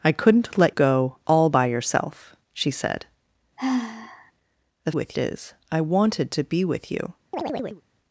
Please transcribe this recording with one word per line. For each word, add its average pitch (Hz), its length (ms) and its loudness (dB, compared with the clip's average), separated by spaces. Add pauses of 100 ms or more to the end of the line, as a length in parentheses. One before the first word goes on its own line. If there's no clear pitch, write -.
"I - 80 4
couldn't - 460 4
let 175 180 4
go 131 460 2 (100)
all 160 220 4
by 131 160 4
yourself," - 680 -4 (180)
she - 180 -2
said. - 340 -6 (1800)
"The 160 80 -2
with - 280 -6
is, - 360 -6 (160)
I 160 120 -2
wanted 175 500 0
to 147 120 -2
be 175 200 -2
with - 260 -4
you." - 240 -6 (960)